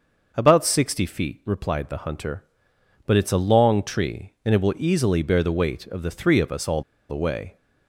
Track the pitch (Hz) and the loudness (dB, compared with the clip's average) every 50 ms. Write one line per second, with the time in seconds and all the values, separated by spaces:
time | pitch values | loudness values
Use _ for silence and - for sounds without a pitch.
0 | _ _ _ _ _ _ _ - 117 147 165 170 - - - 156 139 - - - | _ _ _ _ _ _ _ 4 6 6 6 6 4 0 0 0 0 -2 -2 -4
1 | 95 - - - 90 71 - - _ 104 101 - - - 80 76 71 - 71 73 | -4 -4 -2 -6 -6 -6 -6 -10 _ -6 -6 -4 -4 -4 -4 -4 -6 -8 -10 -10
2 | - 80 76 - - 78 76 95 _ _ _ _ _ _ _ _ _ _ _ _ | -8 -8 -10 -6 -8 -8 -8 -8 _ _ _ _ _ _ _ _ _ _ _ _
3 | _ - 107 101 95 - 101 90 92 101 110 113 120 117 107 104 95 - - 110 | _ 2 2 2 2 2 0 0 2 4 4 6 6 4 2 0 -2 -4 -4 -4
4 | 87 65 57 - - 95 _ _ _ 113 110 98 92 101 - - 151 165 190 165 | -4 -4 -6 -10 -16 -18 _ _ _ 2 2 2 2 0 0 0 0 0 0 2
5 | 131 101 90 85 78 76 92 87 82 85 82 87 87 76 62 - - - - 92 | 2 2 2 0 2 2 0 2 2 0 0 0 0 -2 -2 -8 -12 -12 -10 -8
6 | 82 85 - - - 175 165 107 78 - 69 71 - - 82 78 71 _ _ _ | -8 -8 -8 -2 0 2 2 2 2 0 -4 -6 -4 -2 -4 -4 -4 _ _ _
7 | _ - 71 71 85 85 65 53 50 90 _ _ _ _ _ _ _ | _ -10 -6 -4 -4 -4 -4 -6 -10 -12 _ _ _ _ _ _ _